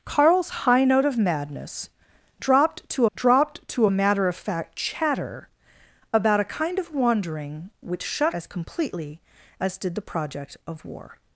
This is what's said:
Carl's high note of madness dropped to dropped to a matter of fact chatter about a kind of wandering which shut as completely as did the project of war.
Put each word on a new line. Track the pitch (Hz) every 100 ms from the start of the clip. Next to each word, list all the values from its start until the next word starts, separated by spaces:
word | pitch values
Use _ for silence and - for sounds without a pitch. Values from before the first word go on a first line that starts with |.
Carl's | - - 294 370 -
high | - - 247
note | 262 262
of | 285 240
madness | 190 151 147 139 - - - _ _ _ _ _
dropped | - 262 311 - _
to | - 226
dropped | - 247 254 294 - -
to | -
a | 214
matter | 196 196 202 185
of |
fact | 175 - 170 -
chatter | - - - 311 226 123 120 165 _ _ _ _ _ _
about | 220 208 208
a |
kind | 202 - 320 370
of | 330
wandering | 294 240 220 175 156 143 151 180 _
which | - 175
shut | - - 311
as | 175
completely | - 180 165 - 302 175 147 156 _ _ - _
as | 190 -
did | 185
the | 175
project | - 165 151 147 160 - -
of | 160
war. | - - - - _